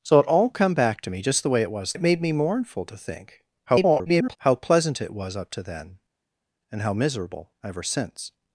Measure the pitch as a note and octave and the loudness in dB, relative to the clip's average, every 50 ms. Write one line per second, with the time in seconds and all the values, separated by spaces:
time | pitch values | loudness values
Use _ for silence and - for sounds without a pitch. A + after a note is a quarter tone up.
0 | _ - D#3 C#3+ - - D#3+ F3 A3 B3+ - - G3+ F#3+ F3+ D3+ B2 A2+ G#2+ - | _ 6 6 6 6 6 4 2 2 2 2 0 0 2 4 2 2 2 0 -2
1 | - - F#2 F#2 G2 C3 C3 - - D3 B2+ A#2 A2 - G#2+ G2+ F#2+ - - F#3+ | -8 -8 -8 -4 -2 -2 -2 0 0 0 2 2 0 0 -4 -8 -8 -8 -6 -2
2 | F3 E3+ F3 E3+ E3+ E3 D#3 D3 D3 D#3+ G3+ B3+ A#3+ - - - F2+ - A2 G#2 | 0 0 2 2 0 -2 0 0 0 0 -2 -4 -6 -6 -8 -8 -8 -8 -12 -12
3 | - - E2 - F#2+ - - _ _ _ _ _ _ - G#3+ G3 F#3 F3+ D3+ - | -10 -10 -10 -10 -14 -20 -20 _ _ _ _ _ _ 2 4 4 6 4 2 2
4 | - E3 F3 E3+ B3 B3 - _ - C3+ B2+ - - - E3+ E3+ D#3+ D#3+ C3 - | 2 2 2 2 2 0 -6 _ 2 2 2 2 2 2 2 4 4 0 -4 -4
5 | G#2+ - - G#2 F#2+ F#2+ F#2+ G2+ F2 _ - - F2+ F#2+ E2 D#2+ D2+ F#2 F#2 - | -6 -8 -6 -8 -8 -6 -8 -8 -10 _ -10 -12 -10 -8 -10 -10 -12 -14 -18 -20
6 | _ _ _ _ _ _ _ _ _ _ _ _ _ _ - G#2+ G2+ A2 G2 G#2+ | _ _ _ _ _ _ _ _ _ _ _ _ _ _ -8 -4 -2 -2 0 0
7 | C3 D3+ C3+ A2 F2+ F2 - D#2 E2 _ _ _ - G2+ F2+ F2+ - - - D3 | 0 0 -2 -4 -8 -8 -10 -14 -14 _ _ _ -12 -10 -10 -8 -8 -4 -4 -4
8 | A2+ - _ - - - _ _ _ _ | -6 -6 _ -16 -18 -18 _ _ _ _